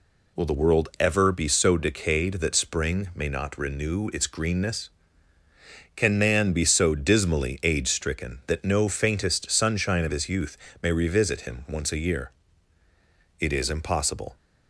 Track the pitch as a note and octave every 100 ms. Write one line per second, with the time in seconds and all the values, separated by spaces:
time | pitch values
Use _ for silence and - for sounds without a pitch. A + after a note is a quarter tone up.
0 | _ _ _ - D#2+ D2 E2 E2+ D#2 -
1 | E2 D#2+ F#2+ F2+ D2+ - F#2+ E2+ D2+ -
2 | - D#2 F2+ F#2 D#2+ - - E2+ D#2+ F2+
3 | F#2+ E2 D2 C#2 D2 - C#2+ C#2 D2+ F#2
4 | G#2+ D2+ - - E2 F2+ G#2 A#2+ - _
5 | _ _ _ _ _ _ - - - -
6 | A2+ G2+ G#2+ G#2+ G2+ E2+ D#2+ - E2+ D2+
7 | D2 A2 F#2 D2+ B1+ C2 E2 D2 C2 -
8 | - C2 A#1+ - - E2 F#2+ G2+ G#2+ -
9 | A2 G#2 F#2 - - - A2 G#2 - F2+
10 | D#2 C#2+ - F#2+ D2+ - - - F2 E2
11 | E2 G2 G2 - - A#1+ - D2+ D2+ D#2+
12 | E2+ D2+ B1+ _ _ _ _ _ _ _
13 | _ _ _ _ D#2+ C#2 C2 D#2+ D#2+ E2
14 | D2+ - - - _ _